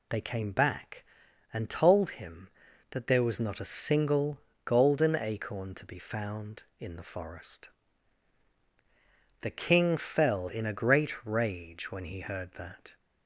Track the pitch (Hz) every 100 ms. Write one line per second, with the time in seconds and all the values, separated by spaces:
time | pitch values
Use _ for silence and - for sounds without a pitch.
0 | _ 110 - 120 107 98 143 92 - -
1 | _ - _ _ _ 113 110 - 165 202
2 | 190 - 87 82 95 _ - _ _ 131
3 | 117 127 120 113 110 95 - - - 151
4 | 151 143 147 143 _ _ - 120 143 143
5 | 160 160 110 107 - 101 95 92 - 90
6 | - 110 104 107 107 107 _ _ 104 85
7 | 87 90 82 85 - - - _ _ _
8 | _ _ _ _ _ _ _ _ _ _
9 | _ _ _ _ - - - 175 175 165
10 | - - 147 98 90 113 110 104 113 143
11 | 151 - - 110 117 87 82 82 - 98
12 | 87 95 92 95 90 - 92 92 - _
13 | _ _